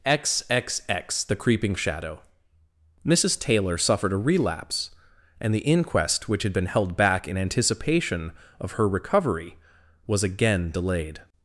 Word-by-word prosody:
X - - +2
X - - 0
X - - -1
THE - - -2
CREEPING 110 -4 +1
SHADOW - - -5 0.8
Missus 175 +3 +4
Taylor 95 - +1
suffered 95 +3 +2
a 95 - 0
relapse, 165 - 0 0.5
and 110 -1 -1
the 110 - +1
inquest 160 +7 +1
which 105 -2 -1
had 105 -4 -2
been 95 -1 0
held 90 -1 -1
back 95 -2 +3
in 95 - -5
anticipation 95 - 0 0.3
of - - -8
her 110 - +2
recovery 95 - -1 0.5
was 105 -1 +1
again 95 -3 +1
delayed. 85 -3 -4
100 Hz, 140 wpm, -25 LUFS, 90-115 Hz, 0.8 s, Missus